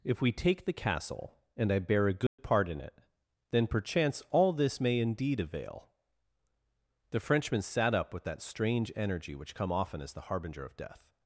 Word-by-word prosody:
If 125 Hz, -, -1 dB
we 125 Hz, -2 st, +5 dB
take 180 Hz, +8 st, +1 dB
the 185 Hz, -, 0 dB
castle -, -, -4 dB, 0.2 s
and 110 Hz, -3 st, +1 dB
I 100 Hz, -, +4 dB
bear 100 Hz, +2 st, +3 dB
a 100 Hz, -, +3 dB
good 125 Hz, +7 st, -3 dB
part 100 Hz, -5 st, +3 dB
in 75 Hz, -4 st, -6 dB
it, 65 Hz, -, -14 dB, 0.5 s
then 115 Hz, -1 st, +4 dB
perchance 135 Hz, -, +1 dB
all 185 Hz, +1 st, +6 dB
this 145 Hz, -4 st, +1 dB
may 120 Hz, -2 st, +2 dB
indeed 115 Hz, +2 st, 0 dB
avail." 80 Hz, -, -8 dB, 1.2 s
The -, -, 0 dB
Frenchman 145 Hz, -8 st, +1 dB
sat -, -, +2 dB
up -, -, 0 dB
with -, -, -9 dB
that -, -, -6 dB
strange 115 Hz, 0 st, -1 dB
energy 90 Hz, -8 st, -4 dB
which 75 Hz, +1 st, -12 dB
come 95 Hz, -3 st, -2 dB
often 95 Hz, -4 st, -2 dB
as 70 Hz, -, -9 dB
the -, -, -12 dB
harbinger 80 Hz, -7 st, -6 dB
of 65 Hz, -, -12 dB
death. -, -, -14 dB
110 Hz, 190 wpm, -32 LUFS, 90-130 Hz, 1.2 s, all